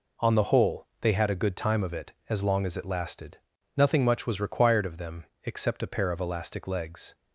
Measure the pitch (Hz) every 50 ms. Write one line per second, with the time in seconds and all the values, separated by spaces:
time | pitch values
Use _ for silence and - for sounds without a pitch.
0 | _ _ _ _ - 113 113 107 104 - - 127 110 92 78 - - _ _ _
1 | - 113 98 98 110 98 101 87 107 101 92 - - 107 110 110 98 87 85 82
2 | 73 - _ _ _ _ 113 98 101 101 98 98 98 92 90 92 - 92 92 90
3 | 87 - - - 80 73 - - _ _ _ _ _ _ _ - 143 139 - 143
4 | 127 120 120 - - 123 104 95 104 95 - - 120 117 117 107 98 90 82 80
5 | 87 82 82 87 - _ _ _ _ 120 - - - - - _ 113 - - -
6 | 98 90 87 85 90 87 87 85 85 - - 98 - 95 92 90 82 80 82 -
7 | - - - _ _ _